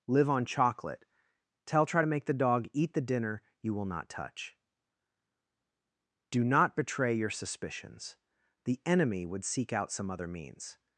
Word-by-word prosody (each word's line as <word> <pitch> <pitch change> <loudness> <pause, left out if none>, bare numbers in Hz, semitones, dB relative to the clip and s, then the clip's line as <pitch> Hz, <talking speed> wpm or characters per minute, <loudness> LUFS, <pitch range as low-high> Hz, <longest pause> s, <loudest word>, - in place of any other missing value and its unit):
Live 140 +3 +5
on 130 -3 +3
chocolate; 120 -1 0 0.6
tell 155 0 +5
try 165 +1 +4
to 160 - +5
make 150 -2 -1
the 150 - +1
dog 125 -4 +3
eat 155 +4 0
the 155 - +2
dinner 115 -4 -2 0.2
you 110 -1 -2
will 105 -1 -4
not 85 -5 -6
touch. - - -9 1.7
Do 120 -1 +3
not 130 +5 +5
betray 135 -5 +1
your 110 -1 0
suspicions. - - -8 0.5
The 125 +2 -1
enemy 155 - +3
would 95 +2 -7
seek 125 +1 -1
out 100 - -1
some 100 -2 -4
other 90 -2 -6
means. 85 -5 -11
120 Hz, 160 wpm, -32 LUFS, 100-145 Hz, 1.7 s, Live